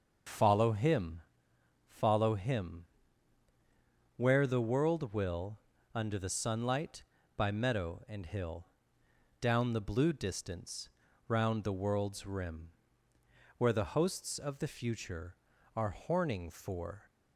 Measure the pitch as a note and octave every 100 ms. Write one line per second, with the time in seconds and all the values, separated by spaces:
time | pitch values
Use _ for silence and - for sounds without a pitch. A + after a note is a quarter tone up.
0 | _ _ - - A2 G2+ A#2 G#2 C#3+ D3
1 | E2+ E2+ - _ _ _ _ _ _ -
2 | A2+ G#2+ A2 G#2+ G2+ B2 F2 E2+ E2+ _
3 | _ _ _ _ _ _ _ _ _ _
4 | _ - B2 C3+ C#3 B2+ A2+ C3 D#3 E3
5 | C3 G#2 F#2+ E2+ F#2+ A2 _ _ _ A#2
6 | G#2+ G2+ F2 - - A2 A#2+ C3+ E3 -
7 | - _ _ - G#2 G#2 B2+ A2 E2+ F2
8 | - G#2 E2+ G2+ E2+ E2+ - _ _ _
9 | _ _ _ _ A#2+ A#2 B2 A2+ G2 G#2+
10 | D#3+ D3 G2 - - F2+ - - - _
11 | _ _ - A2+ A2+ A2 G2+ F#2 G2+ G2+
12 | G2+ G2+ G2+ G2 F2 D#2+ E2 _ _ _
13 | _ _ _ _ - _ A#2+ A2 G2 D3
14 | F3+ - - - C#3+ C#3 D#3 - A#2+ A2
15 | - E2+ F2 - _ _ _ - A2 -
16 | - F3 E3+ G2 E2 - - F2+ F2 F#2+
17 | - _ _